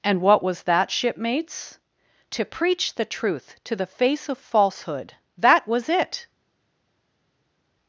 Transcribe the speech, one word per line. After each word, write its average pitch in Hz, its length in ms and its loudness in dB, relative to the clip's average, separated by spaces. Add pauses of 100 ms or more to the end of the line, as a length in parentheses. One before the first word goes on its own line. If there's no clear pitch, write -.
And 202 160 2
what 196 240 4
was 180 220 -4
that, 180 260 2
shipmates? 240 880 -6 (520)
To - 160 -4
preach - 480 -2
the 226 100 -4
Truth - 640 -6
to 226 100 -4
the 185 140 -4
face 277 400 -2
of 262 80 -4
Falsehood! 190 760 -2 (220)
That 247 300 4
was 240 220 -2
it! - 360 -2 (1600)